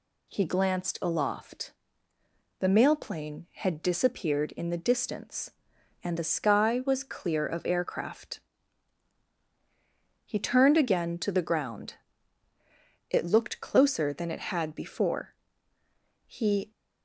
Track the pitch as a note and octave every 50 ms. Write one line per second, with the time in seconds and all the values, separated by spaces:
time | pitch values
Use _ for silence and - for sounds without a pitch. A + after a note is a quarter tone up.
0 | _ _ _ _ _ _ - - F#3+ D#3 F#3 F#3 F#3+ F#3+ F#3 F#3 F#3 - - -
1 | - F3 E3 E3 C#3+ A#2+ - - - - - _ - - _ _ _ _ _ _
2 | _ _ _ _ _ _ _ _ _ _ _ _ F#3+ F#3 F#3+ G#3+ B3 C#4+ D#4 D4
3 | - - G3 D#3+ D3+ D3+ D3+ D#3 E3+ _ _ - - F#3+ D#3+ D3+ - F3+ E3+ -
4 | - B3+ - - - D#3 C#3+ D3 D3 - - - E3+ E3+ E3+ E3+ E3 - B3 -
5 | - - - - - - - - - - _ _ _ _ _ _ _ _ _ _
6 | - F3+ E3+ E3 E3 - - - - G#3+ G#3 G#3 G#3+ A3 A#3+ B3+ B3+ C4+ C4+ C4
7 | - _ - - - F3 D#3 D3+ D3+ - - E3+ - - F3+ F3 F3 - - -
8 | C3+ C3+ - - - _ - - _ _ _ _ _ _ _ _ _ _ _ _
9 | _ _ _ _ _ _ _ _ _ _ _ _ _ _ _ _ _ _ _ _
10 | _ _ _ _ _ _ - G3+ G#3+ - B3 B3+ C4 C#4+ D4+ D#4+ C#4 A3 G3 F3
11 | E3+ E3+ E3+ E3+ - - E3+ F#3 E3 - E3+ D#3 C#3 A#2+ A2+ - - - - _
12 | _ _ _ _ _ _ _ _ _ _ _ _ _ _ _ _ _ _ _ _
13 | _ _ - - - E3+ F3+ A3+ A#3 - - - - - - - C#4+ C#4 - -
14 | D#3 C#3+ C#3+ - E3+ E3+ D#3+ - - - G3 F3 D#3+ D#3 - - - - - -
15 | G#3 E3+ C#3+ - - - _ _ _ _ _ _ _ _ _ _ _ _ _ _
16 | _ _ _ _ _ _ - - A#3 G#3 G3+ G3+ F#3+ - _ _ _ _ _ _